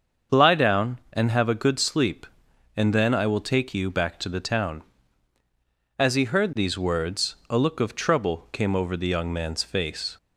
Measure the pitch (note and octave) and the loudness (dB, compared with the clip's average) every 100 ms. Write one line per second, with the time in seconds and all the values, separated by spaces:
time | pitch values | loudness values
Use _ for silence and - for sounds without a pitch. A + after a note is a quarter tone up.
0 | _ _ _ C3+ D3+ E3+ A#2+ G2 A2+ B2 | _ _ _ 6 6 6 4 4 0 -6
1 | _ - A2+ A#2 A2+ A2+ C#3 C#3 - D#3+ | _ -2 2 2 0 2 0 0 -2 0
2 | A2+ D#2 - _ _ _ _ - G#2+ G#2+ | 0 -2 -16 _ _ _ _ -2 2 2
3 | A2+ A#2+ G#2+ G#2 - C3 B2+ G2 F#2+ F2+ | 2 2 0 -2 0 -2 -2 -4 -2 -2
4 | E2+ - F#2+ F2+ - A2+ F#2+ D#2 - _ | -2 -4 -8 -6 -4 -2 -2 -6 -16 _
5 | _ _ _ _ _ _ _ _ _ - | _ _ _ _ _ _ _ _ _ 0
6 | C3+ C3 B2 F#3 G#3 A#2 F#2+ F#2+ F2+ E2+ | 2 2 0 0 0 0 -2 0 -2 0
7 | E2 G2 - - _ A#2+ D3+ D#3+ A2+ - | -2 -4 -6 -6 _ 0 0 0 -4 -2
8 | - D#3 G2 D#2+ - - G2+ F#2+ F2+ F2 | 0 0 0 -4 -8 -4 0 0 -2 -2
9 | F2+ F2 E2+ E2+ E2 D#2+ - G2 D#2+ - | -2 -2 -2 -4 -4 -6 -4 -4 -4 -6
10 | - - _ | -12 -12 _